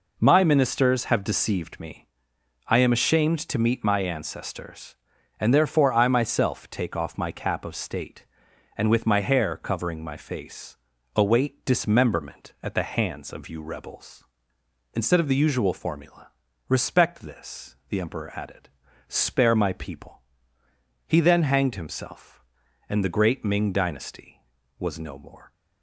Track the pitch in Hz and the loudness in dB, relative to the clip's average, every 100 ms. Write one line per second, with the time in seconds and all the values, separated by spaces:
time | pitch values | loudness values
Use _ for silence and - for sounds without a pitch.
0 | _ _ 120 180 175 143 127 - 131 127 | _ _ 4 6 6 4 2 2 2 2
1 | - 113 98 104 - 95 78 - 80 - | 0 -2 0 -4 -2 -2 -4 -10 -12 -14
2 | _ _ _ _ _ _ - 120 127 120 | _ _ _ _ _ _ 0 4 4 2
3 | - 160 156 165 - 117 117 131 104 101 | 2 2 2 0 -2 0 0 0 0 0
4 | 92 80 78 78 - - - - - _ | -2 -4 -8 -10 -12 -12 -14 -16 -20 _
5 | _ _ _ _ 110 139 151 - 139 117 | _ _ _ _ 2 4 4 4 4 4
6 | 123 127 117 - 101 - - - 87 85 | 4 4 0 0 0 -2 -12 -8 -6 -4
7 | 82 - 85 - 95 85 85 - - 92 | -4 -4 -6 -4 -4 -4 -6 -10 -8 -8
8 | 80 - _ _ _ _ _ - 107 110 | -8 -14 _ _ _ _ _ -2 2 2
9 | 110 101 101 135 98 82 - 90 87 80 | 2 0 2 0 0 -4 -4 -4 -4 -6
10 | 80 76 - 85 69 - - - _ _ | -8 -12 -10 -10 -10 -18 -18 -20 _ _
11 | _ - 101 120 143 _ - 123 - 110 | _ 0 4 2 0 _ -2 -2 2 4
12 | 127 107 71 - - _ - - 87 - | 4 0 -4 -16 -20 _ -6 -4 -4 -2
13 | 101 71 - 82 76 80 78 73 - - | -4 -6 -12 -12 -10 -10 -8 -10 -12 -16
14 | - - _ _ _ _ _ _ _ 117 | -20 -20 _ _ _ _ _ _ _ -6
15 | - 175 147 135 151 127 98 - - 71 | 2 0 2 2 2 2 0 -2 -6 -8
16 | 73 - - _ _ _ _ 131 - - | -14 -20 -20 _ _ _ _ 0 2 2
17 | 165 - 78 - - - - _ _ 98 | 2 0 -16 -16 -16 -16 -18 _ _ -4
18 | 85 85 78 - 71 - - _ _ _ | -4 -8 -10 -10 -12 -16 -20 _ _ _
19 | _ - - - 120 113 101 92 - 82 | _ -6 -2 2 4 4 2 -2 -8 -10
20 | - - _ _ _ _ _ _ _ _ | -14 -20 _ _ _ _ _ _ _ _
21 | _ 165 160 175 147 139 135 113 120 - | _ 4 4 4 2 2 0 -2 -8 -10
22 | - - - _ _ _ _ _ _ 104 | -14 -16 -20 _ _ _ _ _ _ -2
23 | 95 104 107 131 104 104 107 98 90 73 | 0 2 2 2 -2 0 0 0 -2 -4
24 | - - - _ _ _ _ _ 87 80 | -12 -16 -20 _ _ _ _ _ -6 -4
25 | 80 71 71 - - _ _ _ | -10 -12 -16 -20 -20 _ _ _